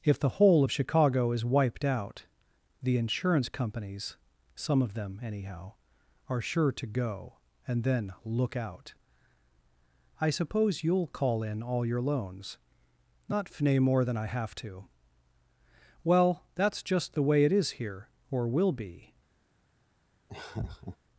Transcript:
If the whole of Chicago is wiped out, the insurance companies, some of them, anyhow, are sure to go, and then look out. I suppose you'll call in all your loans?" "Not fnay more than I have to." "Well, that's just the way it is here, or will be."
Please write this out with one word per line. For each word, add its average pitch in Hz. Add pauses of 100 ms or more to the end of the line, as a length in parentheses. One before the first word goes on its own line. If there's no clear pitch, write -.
If 143
the 139
whole 180
of 135
Chicago 131
is 113
wiped 127
out, 127 (580)
the 127
insurance 131
companies, 101 (400)
some 135
of 113
them, 101
anyhow, 98 (560)
are 123
sure 156
to -
go, 104 (320)
and 120
then 113 (100)
look 117
out. 107 (1300)
I 156
suppose 202
you'll 175
call 117
in 107
all 120
your 120
loans?" 101 (720)
"Not 202
fnay 139
more 131
than 120
I 110
have 110
to." 98 (1160)
"Well, 180 (100)
that's 202
just -
the 147
way 147
it 147
is 190
here, 101 (240)
or 123
will 165
be." 101 (2000)